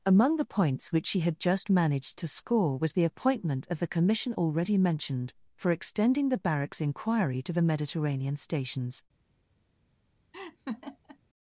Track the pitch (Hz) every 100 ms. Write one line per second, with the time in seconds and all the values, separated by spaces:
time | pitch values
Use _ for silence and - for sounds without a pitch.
0 | - 190 262 320 - - 160 131 - 165
1 | - 190 165 160 175 190 - 185 160 139
2 | - - 160 - - 240 165 131 156 -
3 | 165 - 262 269 160 131 - 160 170 170
4 | 180 220 254 214 165 156 180 202 185 156
5 | - 127 123 - - _ 180 165 - -
6 | 226 262 277 247 175 151 139 - 151 -
7 | 220 233 156 127 131 170 165 151 147 165
8 | 151 135 135 143 - 151 131 131 123 -
9 | _ _ _ _ _ _ _ _ _ _
10 | _ _ _ 370 370 _ - 220 285 -
11 | _ - _ _